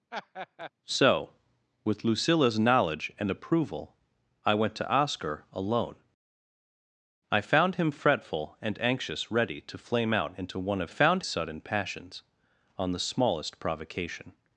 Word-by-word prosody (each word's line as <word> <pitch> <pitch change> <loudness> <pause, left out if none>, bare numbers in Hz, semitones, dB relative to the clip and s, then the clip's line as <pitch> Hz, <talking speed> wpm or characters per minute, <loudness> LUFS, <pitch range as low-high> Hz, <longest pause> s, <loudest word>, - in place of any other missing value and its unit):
So, - - +4 0.5
with 110 +1 -2
Lucilla's 115 +1 +3
knowledge 110 -9 +3
and 100 -1 -1
approval, 160 - -2 0.5
I - - +5
went 105 0 +1
to - - -4
Oscar 140 - 0
alone. 100 +2 -2 1.4
I 105 - +4
found 155 - +4
him 165 -3 +2
fretful 140 - 0
and 110 -4 -4
anxious 125 -1 -1
ready 110 -10 0
to - - -13
flame 115 -2 -1
out 100 -2 0
into 95 0 -7
one 95 0 -2
of 80 - -7
found 170 - +4
sudden 80 -1 -4
passions, - - -5 0.6
on 90 -1 -2
the 90 - -4
smallest - - -1
provocation. - - -6
110 Hz, 130 wpm, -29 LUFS, 95-130 Hz, 1.4 s, I